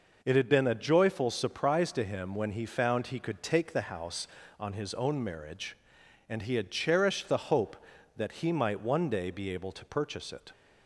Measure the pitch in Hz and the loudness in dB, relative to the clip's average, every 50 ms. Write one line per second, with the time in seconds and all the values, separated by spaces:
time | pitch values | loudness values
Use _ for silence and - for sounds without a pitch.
0 | _ _ _ _ _ 131 131 135 131 - 143 139 131 123 113 107 104 131 156 175 | _ _ _ _ _ 4 4 4 6 6 6 6 6 4 0 0 2 6 6 8
1 | 190 190 185 - 135 120 - - - 117 - - - 143 151 170 175 - - 135 | 8 6 4 2 0 0 0 0 -2 -2 -2 0 2 2 4 2 0 0 0 -2
2 | 110 92 104 95 92 92 98 104 107 107 92 117 113 104 - - 123 120 123 123 | -2 -2 -4 -6 -6 -4 -2 -2 -2 -2 -2 -4 -6 -4 -2 0 2 2 2 0
3 | 117 - 131 117 - - 104 - - - 160 170 165 - - 131 110 - 92 82 | -2 -4 -8 -8 -6 -8 -8 -8 -2 2 2 2 2 0 -4 -4 -4 -4 -8 -8
4 | 82 85 - - - - - - - - - - 104 101 98 107 104 92 - - | -8 -8 -8 -8 -10 -12 -14 -20 -20 -20 -12 -8 -8 -6 -6 -6 -6 -6 -4 -2
5 | 123 143 151 143 120 101 82 80 76 76 87 101 - - - _ _ _ - - | -2 -2 0 -2 -4 -4 -6 -8 -10 -14 -12 -12 -12 -14 -14 _ _ _ -20 -20
6 | - - - _ _ - 113 107 98 120 127 113 101 95 - - - 156 165 180 | -20 -20 -20 _ _ -8 -8 -8 -4 -2 -2 -2 -2 -2 -6 -4 0 2 4 4
7 | 196 196 185 - - - - 120 - - 165 135 101 - - - - - - - | 4 2 0 -2 -2 0 -2 -2 2 2 2 2 2 0 -6 -20 -20 -20 -20 -20
8 | - _ _ - 107 101 - - 160 165 170 151 123 107 101 98 101 113 139 160 | -20 _ _ -6 -6 -4 -4 -2 -2 0 2 2 2 2 0 -2 -2 0 0 0
9 | 175 147 110 98 87 92 90 98 98 95 92 90 90 95 90 - - _ - 143 | 2 0 0 -2 -2 -4 -6 -6 -6 -4 -6 -6 -6 -8 -10 -12 -16 _ -2 -2
10 | 147 - - 85 - - - - _ - - _ _ _ _ _ _ | -2 -2 -6 -12 -10 -12 -14 -14 _ -20 -20 _ _ _ _ _ _